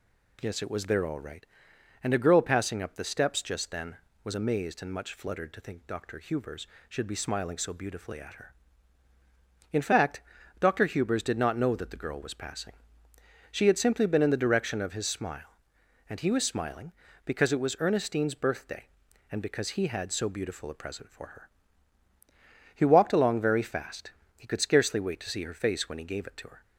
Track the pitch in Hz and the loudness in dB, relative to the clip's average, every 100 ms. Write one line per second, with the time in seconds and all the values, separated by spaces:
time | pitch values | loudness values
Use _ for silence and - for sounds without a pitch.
0 | _ _ _ - 113 - - 104 95 104 | _ _ _ -6 -6 -4 -4 -4 2 2
1 | 85 76 71 80 _ _ - _ _ _ | 2 -6 -10 -16 _ _ -20 _ _ _
2 | 127 127 131 175 160 127 - 107 92 - | 0 4 8 6 6 2 2 -4 -6 -8
3 | 92 - 127 - - 90 - 85 82 82 | -6 0 0 0 -6 -6 -6 -8 -10 -12
4 | _ _ 110 101 110 110 85 - 92 92 | _ _ -8 -4 -2 -2 -4 -8 -8 -8
5 | - - 98 85 80 - - 87 - 87 | -8 -10 -8 -8 -10 -12 -16 -16 -10 -12
6 | - 78 - 156 101 78 - - _ - | -10 -18 -6 -6 -6 -12 -14 -18 _ -8
7 | 104 104 - 101 87 85 - 87 98 90 | -6 -4 -2 -2 -4 -6 -8 -8 -10 -10
8 | - 76 69 - - _ _ _ _ _ | -12 -12 -14 -18 -20 _ _ _ _ _
9 | _ _ _ _ _ _ _ 151 - 247 | _ _ _ _ _ _ _ -2 4 4
10 | 147 - _ - - _ 185 - 185 139 | 4 -2 _ -20 -20 _ 2 4 2 2
11 | 117 117 - 113 123 113 127 113 90 - | 2 2 2 2 2 2 0 0 -6 -8
12 | 80 71 71 - 73 - - - _ - | -8 -8 -12 -12 -12 -12 -16 -20 _ -20
13 | _ _ _ - - - 202 190 240 233 | _ _ _ -20 -12 4 4 6 2 2
14 | - 160 147 135 123 117 - 110 98 101 | 4 6 6 4 4 4 2 -4 -4 -4
15 | 101 - 98 76 - _ _ _ _ _ | -6 -6 -8 -8 -14 _ _ _ _ _
16 | _ 104 170 254 - 101 78 67 151 _ | _ -4 0 0 0 -2 -6 -8 -16 _
17 | - - - 127 143 139 131 - 170 208 | -20 -12 -8 0 2 2 -2 0 0 0
18 | - 156 151 - 131 135 - - - _ | -2 -2 -2 0 0 0 -8 -12 -12 _
19 | _ _ _ 104 101 - 107 - 185 110 | _ _ _ -6 -6 -6 -4 -2 -2 -2
20 | 92 - 107 98 90 - 78 76 71 - | -4 -4 -4 -4 -8 -8 -12 -10 -12 -12
21 | - _ - - - _ _ _ _ _ | -18 _ -16 -16 -20 _ _ _ _ _
22 | _ _ _ _ - - - - 147 160 | _ _ _ _ -20 -20 -20 0 8 8
23 | 202 180 123 117 110 110 113 - - - | 8 4 4 4 4 2 0 -8 -10 -16
24 | - _ _ _ - 113 - 147 - 110 | -18 _ _ _ -8 -4 4 4 4 -2
25 | 95 80 - 104 82 85 120 87 - 80 | -4 -8 -8 -8 -8 -2 -2 -2 -6 -8
26 | 82 98 95 - - - _ | -6 -8 -8 -16 -18 -20 _